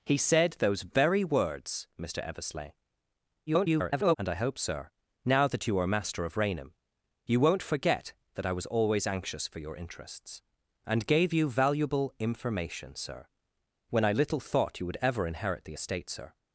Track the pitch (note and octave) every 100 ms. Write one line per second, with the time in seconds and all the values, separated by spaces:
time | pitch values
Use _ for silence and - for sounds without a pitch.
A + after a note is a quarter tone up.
0 | - C#3+ - D#3+ E3+ - G#2+ G2+ F#2 C3+
1 | D3+ G3+ F#3 C#3 F2 C#2+ - - - -
2 | E2 - D#2+ D#2+ - D#2 D2+ _ _ _
3 | _ _ _ _ - D#3 G3 D#3 - C#3
4 | F#3+ A#2 F#2 F2 B2 - - D2 C#2+ _
5 | _ _ B2 C3+ C#3+ A#2+ - F#2+ F2+ G#2+
6 | - - E2 G#2+ G#2 E2 C2+ _ _ _
7 | _ _ - A#2+ D3 F#3 - D3+ F3 C3+
8 | - _ _ - F#2 F2+ F#2 A#2 G#2+ G#2
9 | G#2 F#2+ - F#2 - E2+ D2+ E2 E2+ -
10 | - - - - _ _ _ _ - A2+
11 | G#2+ D3+ F3+ E3 D#3 A#2+ C3+ D3 D3 C#3+
12 | C#3 _ A2 A#2 B2 G2+ E2+ - C2 C2+
13 | - B1+ - _ _ _ _ _ _ A#2
14 | G#2+ G#2+ D3 D3 - C#3 G2+ - F2 -
15 | B2+ A#2+ E2+ E2 G#2 F2 - D2+ - F#2
16 | - - C#2+ _ _